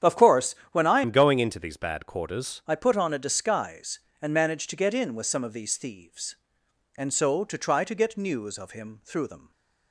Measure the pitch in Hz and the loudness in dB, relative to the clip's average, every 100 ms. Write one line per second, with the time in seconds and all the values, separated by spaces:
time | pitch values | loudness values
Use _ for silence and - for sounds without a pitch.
0 | 175 - 226 127 - - - 175 160 247 | 4 8 8 8 2 -10 -4 0 4 4
1 | 120 123 147 131 117 98 82 78 85 78 | 4 6 6 6 0 -2 -10 -8 -6 -6
2 | - 92 80 98 131 - - 156 254 208 | -8 -8 -6 -6 -8 -12 -6 0 2 2
3 | 170 143 135 - - 190 92 82 - - | 0 -2 -4 -2 0 -2 -4 -10 -14 -14
4 | _ _ 151 156 160 156 - 151 196 247 | _ _ -2 0 0 -2 -8 -2 -2 0
5 | 202 113 107 139 120 113 107 - 135 98 | -4 -4 -4 -4 -4 -8 -6 -6 -8 -14
6 | 87 - - - _ _ _ _ _ - | -20 -12 -12 -12 _ _ _ _ _ -8
7 | 139 - 147 156 208 - - 143 190 208 | -4 0 2 0 -4 -6 0 0 0 -2
8 | 220 208 196 131 104 98 95 110 110 107 | -2 -2 -4 -4 -6 -10 -14 -14 -14 -18
9 | - 170 131 78 - _ _ _ _ | -8 -6 -6 -10 -20 _ _ _ _